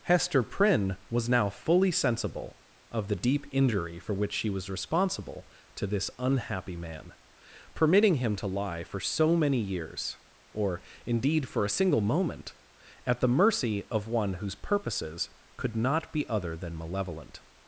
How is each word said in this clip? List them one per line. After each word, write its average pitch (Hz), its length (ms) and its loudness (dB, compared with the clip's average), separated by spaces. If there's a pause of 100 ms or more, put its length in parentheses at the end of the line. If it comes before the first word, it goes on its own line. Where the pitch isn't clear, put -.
Hester 170 360 4
Prynne 113 560 2 (140)
was 117 180 0
now 120 200 4
fully 180 420 2
sensible 107 720 -2 (280)
of 104 200 -4
the 101 80 2
deep 131 340 0
injury 101 480 2
for 101 160 -4
which 101 180 0
she - 160 -2
was 98 200 -2
responsible 101 840 -4 (240)
to 98 140 -4
this 98 200 -2 (120)
unhappy 117 560 -2
man, 82 360 -10 (640)
permitting 185 400 4
him 120 220 0
to 104 100 -6
lie 95 380 -4
for - 160 -6
so 160 340 2
many 143 240 2
years, 95 580 -4 (360)
or, 98 280 -2 (240)
indeed, 135 440 0
for 107 160 0
a 101 100 -2
single 170 260 2
moment, 113 520 0 (520)
at 123 140 0
the 123 100 2
mercy 127 600 2
of 107 180 -2
one 107 280 0
whose 95 200 -4
purposes - 760 -4 (260)
could 110 180 -4
not 131 380 0
be 151 160 -2
other 90 260 -2
than 82 220 -6
malevolent. 82 640 -6 (260)